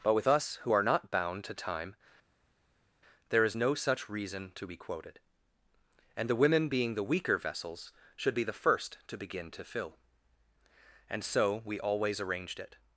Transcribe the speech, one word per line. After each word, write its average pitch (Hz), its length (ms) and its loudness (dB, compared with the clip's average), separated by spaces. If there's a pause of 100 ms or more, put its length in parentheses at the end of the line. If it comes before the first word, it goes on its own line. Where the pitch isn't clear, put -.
But 110 100 4
with 107 140 4
us, 147 360 4
who 117 100 2
are 101 120 6
not 123 280 2
bound 90 340 -2
to 104 100 -8
time, 90 400 -6 (1300)
there 113 160 6
is 110 120 0
no 123 200 2
such - 340 -2
reason 95 460 -6
to 98 120 -10
be 87 100 -10
quoted; 82 440 -10 (960)
and 113 140 -2
the 113 80 4
women 156 300 6
being 123 260 0
the 104 80 0
weaker 120 340 2
vessels, 82 540 -8 (240)
should 131 200 -2
be 117 100 0
the 107 160 -6
first - 380 2 (100)
to 117 80 -8
begin 90 340 -8
to - 140 -12
fill. 98 340 -8 (1120)
And 107 140 -4
so 110 420 2
we 104 140 -4
always 104 420 0
arranged 90 380 -6
it. - 160 -14 (220)